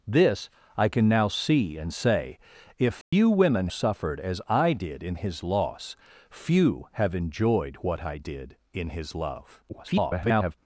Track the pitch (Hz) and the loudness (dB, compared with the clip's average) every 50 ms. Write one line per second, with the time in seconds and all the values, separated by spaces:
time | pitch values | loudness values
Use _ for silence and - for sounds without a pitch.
0 | _ - 107 151 185 143 101 - - - _ _ _ _ _ - 107 107 - 120 | _ 2 4 6 6 6 4 0 -8 -18 _ _ _ _ _ 0 0 2 4 4
1 | 110 107 110 113 107 104 - - - - 156 143 107 82 76 78 78 82 - - | 4 6 6 4 4 2 0 -4 0 2 2 2 2 -2 -4 -6 -8 -8 -8 -2
2 | - 120 107 85 65 64 - _ _ - - - - - - _ 127 120 - - | 0 2 2 2 -2 -6 -14 _ _ -20 -20 -20 -20 -20 -4 _ -2 0 0 -4
3 | - _ - 196 220 226 214 190 185 170 120 95 92 87 - - - 110 101 - | -6 _ 2 4 4 4 4 4 4 4 4 2 0 -2 -4 -2 -2 -2 -2 -2
4 | - 80 73 73 - 95 92 87 - - 107 127 160 175 156 101 92 80 71 65 | -4 -6 -4 -4 -4 -6 -6 -6 -2 0 0 2 2 2 0 -2 -6 -8 -8 -8
5 | 87 90 90 82 104 98 85 - - 87 95 101 87 64 57 - - - - _ | -6 -8 -6 -4 -6 -8 -6 -6 -4 -2 0 0 0 -2 -6 -12 -16 -18 -18 _
6 | _ - - - _ _ - - - - 165 185 180 139 85 60 - - _ - | _ -20 -20 -20 _ _ -20 -10 -2 2 4 4 4 4 2 0 -10 -12 _ -2
7 | 107 92 87 90 85 82 71 - 110 117 117 98 73 69 69 - - 90 85 78 | -2 0 0 -2 -4 -4 -2 0 2 2 2 2 0 -4 -10 -6 -4 -4 -4 -4
8 | - 80 76 73 73 85 71 67 67 69 - _ _ _ _ 92 85 76 71 85 | -6 -8 -8 -8 -10 -10 -10 -10 -12 -14 -18 _ _ _ _ -8 -8 -6 -6 -8
9 | 78 71 - 78 80 73 65 60 - - - _ _ _ - - - - 175 202 | -10 -8 -8 -6 -6 -6 -8 -10 -14 -20 -20 _ _ _ -18 -18 -8 -2 -2 -2
10 | 190 175 175 - - 233 113 110 - 87 - _ _ | 0 0 -4 -2 0 2 2 2 0 -2 -6 _ _